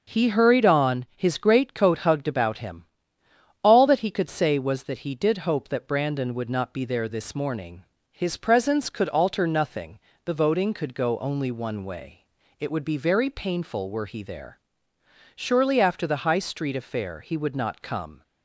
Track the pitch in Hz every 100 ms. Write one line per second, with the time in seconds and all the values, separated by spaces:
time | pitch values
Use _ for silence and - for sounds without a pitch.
0 | _ 226 240 208 233 254 214 156 135 127
1 | 127 _ 180 - 208 226 277 - 190 165
2 | 170 156 151 135 110 110 110 85 - _
3 | _ _ _ _ _ _ 208 233 269 277
4 | 214 - 165 - 160 143 135 135 - 131
5 | 143 131 202 202 170 147 - 127 _ 143
6 | 147 143 123 120 120 127 123 135 123 120
7 | 113 110 - 143 143 117 87 90 _ _
8 | _ _ 175 - - 233 254 294 - -
9 | 185 151 185 - 170 156 147 - 80 104
10 | _ _ - 156 156 165 202 214 143 123
11 | 123 117 135 143 131 117 113 107 95 87
12 | 69 - _ _ _ _ 151 156 143 151
13 | 156 196 269 - 196 175 165 107 95 107
14 | 104 110 98 82 65 - _ _ _ _
15 | _ _ _ - - 247 269 269 190 -
16 | 160 143 - 180 - - 151 131 - 127
17 | 95 80 - 160 147 135 113 - - 107
18 | 80 73 _ _